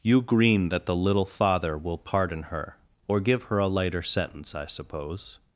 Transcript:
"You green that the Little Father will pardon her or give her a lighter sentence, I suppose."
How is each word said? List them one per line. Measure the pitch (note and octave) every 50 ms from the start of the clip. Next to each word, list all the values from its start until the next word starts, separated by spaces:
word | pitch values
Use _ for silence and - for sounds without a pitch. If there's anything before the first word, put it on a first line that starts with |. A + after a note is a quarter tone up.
| -
"You | A2+ B2 C3
green | B2 A#2+ A#2+ A2+ A2+ A#2 A2 G2+ F2+ E2
that | F2+ F2 -
the | - F2+
Little | F2 F#2 G2 G2+ G2+ F#2+
Father | - - - G#2+ G2 F#2 F2+ F2 E2 D2+
will | D2+ D#2+ E2+ E2+
pardon | E2 _ - - G2 F#2+ E2 E2 D#2+ D#2
her | - E2+ D#2 D2 - - _ _ _ _ _ _
or | - G2+ G#2
give | F#2+ A#2+ B2+ A#2+ -
her | - A2 G2+
a | G2
lighter | F#2+ F#2+ F#2+ F#2 F2+ F2 F2
sentence, | E2 - - G2+ E2+ - - D2 D2 - -
I | D2+ D2
suppose." | - - - D2 - - D#2 D2 D2 E2+ G2+ - - - _ _ _ _